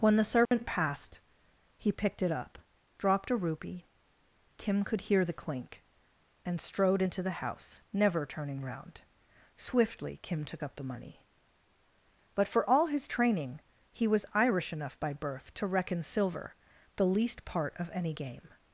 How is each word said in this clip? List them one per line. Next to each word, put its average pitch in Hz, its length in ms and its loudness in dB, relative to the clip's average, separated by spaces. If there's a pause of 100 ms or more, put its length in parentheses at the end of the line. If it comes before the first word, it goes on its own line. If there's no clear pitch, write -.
When 214 140 8
the 214 80 6
servant 233 420 4
passed - 540 -4 (580)
he - 140 2
picked - 320 -2
it 175 80 2
up, - 260 -6 (400)
dropped 196 320 2
a 254 60 2
rupee, 175 500 -6 (720)
Kim 202 260 0
could 202 180 -2
hear 190 220 4
the 170 100 -2
clink, - 500 -10 (600)
and 175 160 -4
strode 190 440 2
into 190 200 -2
the 175 180 -6
house, - 420 -8 (120)
never 185 320 2
turning 143 360 -8
round. 131 400 -12 (560)
Swiftly 180 680 0
Kim 156 220 -4
took - 180 -8
up 143 140 -8
the 143 80 -10
money; 127 400 -10 (1120)
but 196 120 4
for - 220 0
all 285 160 6
his 294 220 -2
training, 170 520 0 (320)
he - 160 0
was 214 280 2
Irish 208 360 2
enough 151 280 -8
by 147 160 -2
birth 139 400 -8
to 202 120 -2
reckon 180 360 0
silver - 500 -2 (440)
the 190 100 6
least 214 380 2
part 156 340 -2
of 170 160 -4
any 170 180 -2
game. 131 380 -10 (240)